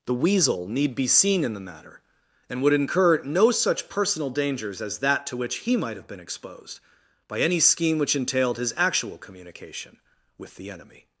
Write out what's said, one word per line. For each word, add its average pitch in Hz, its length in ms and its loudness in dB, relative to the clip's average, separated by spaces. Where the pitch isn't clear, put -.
The 127 80 0
weasel 131 540 2
need 131 280 0
be 131 120 0
seen 190 360 4
in 117 100 -2
the 101 60 -6
matter, 90 420 -14
and 127 120 -4
would 143 120 4
incur 156 500 4
no 175 280 4
such - 380 0
personal 160 400 -2
dangers 117 520 -2
as 107 180 -6
that 139 280 2
to 127 100 -6
which 120 200 -4
he 240 200 0
might 120 200 -4
have 87 100 -16
been 98 120 -12
exposed - 600 -14
by 110 120 -4
any 170 200 2
scheme 160 380 2
which 147 180 0
entailed 127 420 0
his 120 180 -4
actual 151 420 -2
communication 90 800 -14
with - 180 -14
the 98 140 -10
enemy. 80 360 -16